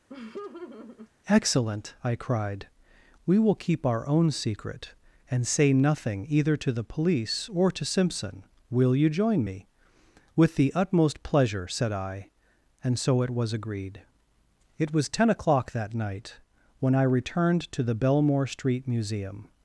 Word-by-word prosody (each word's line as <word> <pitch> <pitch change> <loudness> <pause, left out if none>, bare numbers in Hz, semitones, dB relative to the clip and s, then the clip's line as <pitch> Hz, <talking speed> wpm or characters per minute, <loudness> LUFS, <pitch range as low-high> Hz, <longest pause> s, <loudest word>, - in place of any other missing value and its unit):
"Excellent!" 130 - +2
I 120 -1 -1
cried. 105 -5 -4 0.6
"We 180 +5 +4
will 215 -3 +5
keep 165 -5 -2
our 115 0 -1
own 160 +3 +3
secret, 115 -6 -6 0.4
and 125 -1 -1
say 140 +2 +4
nothing 130 -7 +1
either 150 0 +2
to 135 - -2
the 120 -3 -4
police 155 - -1
or 185 -2 +2
to 155 -3 -6
Simpson. 150 - -1 0.3
Will 125 +1 +4
you 150 +3 +5
join 195 - +1
me?" 95 -1 -9 0.7
"With 165 0 +4
the 140 -2 +3
utmost 175 -5 +2
pleasure," 105 - +1
said 115 -1 -2
I; 95 +1 -7 0.5
and 125 -2 0
so 130 -2 +2
it 125 - 0
was 120 -2 -3
agreed. 105 -3 -8 0.8
It 160 0 -2
was 150 -5 +1
ten 225 +1 +3
o'clock 155 - +1
that 110 -1 -6
night 105 -3 -7 0.4
when 130 0 +2
I 135 - +4
returned 165 +7 +1
to 140 - -2
the 120 -1 -1
Belmore 140 +2 +2
Street 125 +1 -3
Museum. 105 -3 -5
130 Hz, 145 wpm, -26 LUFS, 110-155 Hz, 0.8 s, will